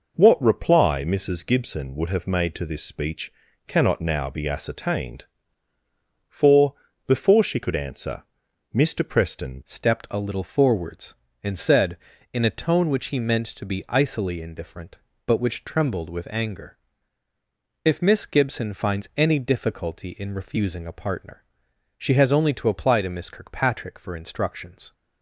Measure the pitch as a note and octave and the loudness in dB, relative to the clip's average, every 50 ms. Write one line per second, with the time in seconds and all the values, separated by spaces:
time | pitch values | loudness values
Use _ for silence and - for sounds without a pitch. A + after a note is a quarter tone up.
0 | _ _ _ - E3+ A3+ F#3 - C3 A2+ G#2 _ - - E3+ E3+ A#2 D#2+ C#2+ C#2 | _ _ _ 6 8 8 8 8 4 2 2 _ 2 4 6 6 6 4 2 0
1 | C#2+ D#2+ G2 F#2+ - - F2+ - - - A#2+ B2+ A#2+ - - D#2+ C2+ C2 C2+ D2 | 0 -2 -2 -2 -2 -2 -4 -4 0 0 0 0 0 -2 -6 -6 -6 -6 -4 -4
2 | D#2+ E2 G2 F2 - F#2+ F#2 F2+ F2 E2+ - - F2 D#2 D#2 D2 - - - - | -2 -2 -2 -4 -2 -2 0 0 0 -2 -2 -6 -6 -6 -4 -6 -6 -6 -4 -4
3 | D2 D#2 D#2 - - - _ _ _ _ _ _ _ - - F3 C#3 F#2+ F2 - | -6 -6 -6 -8 -12 -14 _ _ _ _ _ _ _ -2 0 2 4 4 2 2
4 | E2 E2+ D#2 D2 C2+ C#2 C#2 D2+ D2+ D2 C#2+ D2 - - - - - F3 E3+ G2+ | -2 -2 -2 -2 -4 -4 -6 -4 -4 -4 -4 -4 -6 -8 -8 -6 -4 -4 -2 -2
5 | C2+ B1 A#1 - - _ _ _ _ _ _ _ _ _ _ _ _ _ _ _ | -4 -8 -12 -16 -20 _ _ _ _ _ _ _ _ _ _ _ _ _ _ _
6 | _ _ _ _ _ _ _ - - C#3+ C#3+ C#3+ C#3+ C#3 _ _ _ _ _ _ | _ _ _ _ _ _ _ 4 6 6 8 8 6 2 _ _ _ _ _ _
7 | _ - C3 - - - G3+ A3+ G#3 - - - - F#2 D#2+ D2+ C#2+ C#2 - - | _ 0 0 2 4 4 6 6 4 2 -4 -4 -4 -2 -2 -2 -4 -4 -6 -6
8 | - D2 A1+ - _ _ _ _ _ _ _ _ _ _ - A2 D3+ - - - | -6 -6 -6 -8 _ _ _ _ _ _ _ _ _ _ 2 2 2 2 2 -2
9 | D3+ _ - B2 G2 - - - D#2 C2 C2 C2 - _ - - - A#2 A2+ - | -4 _ 2 2 2 2 -2 -6 -8 -10 -10 -12 -16 _ -20 -2 0 0 0 0
10 | - - - G#2 G2+ G2+ F#2+ G2 F2+ - - - C#3 C3 A#2 F#2 E2+ - - _ | -4 -8 -6 -6 -4 -4 -6 -6 -6 -4 2 4 4 4 4 0 -2 -8 -10 _
11 | - - _ _ _ _ _ _ - G2+ G2 F2+ - - D3 B2 G2+ E2+ F2 _ | -18 -20 _ _ _ _ _ _ -8 -6 -6 -4 2 4 4 4 4 0 -4 _
12 | _ - _ _ _ _ - A#2+ A#2 A2 - - - - E3+ F3 F3 D#3+ C#3 B2+ | _ -20 _ _ _ _ -4 0 0 0 -2 -2 -2 0 2 2 2 0 -2 -2
13 | - - - B2+ A2+ A2+ A#2 A2+ A2+ - - - G#2 F#2+ F#2+ F#2 - - - A2 | -4 -4 -4 -4 0 0 0 0 -2 -4 -10 -12 -8 -6 -6 -6 -6 -2 0 0
14 | A2 - - A#2+ G2 F#2 F2 E2 E2 E2 D#2+ D2+ E2 - _ F2 E2 - - _ | 0 0 -2 -4 -4 -2 -4 -6 -8 -10 -10 -12 -14 -12 _ -14 -14 -14 -18 _
15 | _ _ _ _ _ - A#2 G2 A#2+ B2 - - _ - - D#3+ D#3 C3+ G#2 F2+ | _ _ _ _ _ 0 0 2 2 -2 -4 -4 _ -4 -2 -2 0 0 -2 -4
16 | E2 E2 E2+ F2 E2+ - - A2+ A2+ A2 G2 - - - _ _ _ _ _ _ | -6 -6 -6 -8 -8 -6 -4 -4 -4 -4 -6 -10 -12 -16 _ _ _ _ _ _
17 | _ _ _ _ _ _ _ _ _ _ _ _ _ _ _ _ _ D#3+ D3+ - | _ _ _ _ _ _ _ _ _ _ _ _ _ _ _ _ _ 0 2 4
18 | F3 F#3 G#3+ G#3 - - - D3 C#3 C3 - - A2+ G#2+ G2 - - G#2 G2 G2+ | 2 2 2 2 0 2 2 2 2 2 -2 -4 -4 -6 -4 -2 0 0 0 -2
19 | - - _ - D3+ D#3+ D#3 C#3+ B2+ - C3 - - A#2 - - - E2 E2 - | -4 -6 _ 0 2 2 2 0 2 0 -2 0 0 -4 -4 -2 -6 -6 -6 -6
20 | - F#2 F2+ - G2+ G2+ G2 G2 F#2 - - A2+ G#2 F#2+ E2+ F2 E2+ E2+ - - | -10 -12 -10 -8 -8 -6 -6 -8 -8 -4 -2 -2 -2 -2 -4 -6 -10 -10 -12 -8
21 | - G2+ F#2 - - - - _ _ _ _ _ _ _ _ _ _ _ _ _ | -6 -6 -6 -6 -8 -16 -20 _ _ _ _ _ _ _ _ _ _ _ _ _
22 | - - C3 C3+ C#3 B2 C#3 D3+ D#3+ D3+ C3+ - - A2+ G2+ - - C3+ A#2+ A2 | 0 2 4 4 6 4 4 2 2 2 -2 0 0 0 0 2 2 2 2 2
23 | F#2 F#2 F2+ F2 - - - - - - - - C3 B2+ A#2 - - - _ - | 0 -2 -6 -6 -8 -10 -14 -16 -18 -16 -6 -2 0 0 0 -2 -10 -14 _ -12
24 | - F#2+ F2 E2 D#2+ - - - G2+ F#2 - - - F2 F2+ _ - - _ _ | -10 -10 -10 -10 -10 -12 -4 -4 -4 -4 -4 -10 -16 -16 -18 _ -20 -20 _ _
25 | _ _ _ _ | _ _ _ _